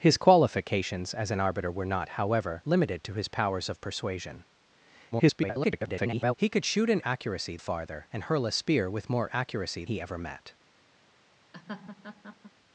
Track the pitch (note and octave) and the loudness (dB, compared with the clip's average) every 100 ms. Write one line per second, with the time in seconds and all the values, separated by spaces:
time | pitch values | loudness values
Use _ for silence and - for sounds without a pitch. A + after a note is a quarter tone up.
0 | E3 - - F#3 C3+ G2+ - G2+ - F#2 | 6 8 8 10 8 2 0 -2 -2 -4
1 | F#2 G#2+ G2+ G2 F#2+ F#2 F2+ F2 F#2 F#2+ | -6 -4 -2 0 0 0 -4 -2 -2 -2
2 | D#2+ - G#2 A2+ F#2+ E2 C#3+ F3+ C3+ F2 | -2 -2 0 0 0 -6 0 2 2 -2
3 | - G2+ G2 - G#2 F#2+ - F#2 G2+ - | -6 -6 -4 -2 0 0 -4 -6 -8 -6
4 | G#2+ F#2 D#2 C2 - _ _ _ - - | -4 -4 -8 -14 -18 _ _ _ -20 -20
5 | - A2+ D#3 - G2+ B2 D3+ - A2 F#2+ | -4 4 4 4 -4 0 -2 -2 -4 -2
6 | G2+ A#2 A#2 A#2+ G#3 G#3 - G3+ A3+ G3 | 0 0 0 0 0 0 0 0 2 0
7 | B2 B2+ A#2 F#2 - E2+ - E2+ E2 D#2 | 0 -4 -4 -4 -6 -8 -4 -4 -6 -10
8 | - A2 - D#3 A2+ - - D3 F#2 G#2+ | -8 -10 -2 0 0 -2 2 2 2 -2
9 | - B2 G#2+ A#2+ B2+ A2+ F2+ - F2 G2+ | -2 -2 0 -2 -2 -4 -4 -6 -4 -4
10 | E2+ F2 E2 C#2 - - _ _ _ _ | -4 -6 -8 -10 -16 -20 _ _ _ _
11 | _ _ _ _ _ - - G3 F#3+ G3+ | _ _ _ _ _ -20 -12 -12 -12 -18
12 | G#3 - G#3 - G#3+ _ _ | -18 -20 -20 -20 -20 _ _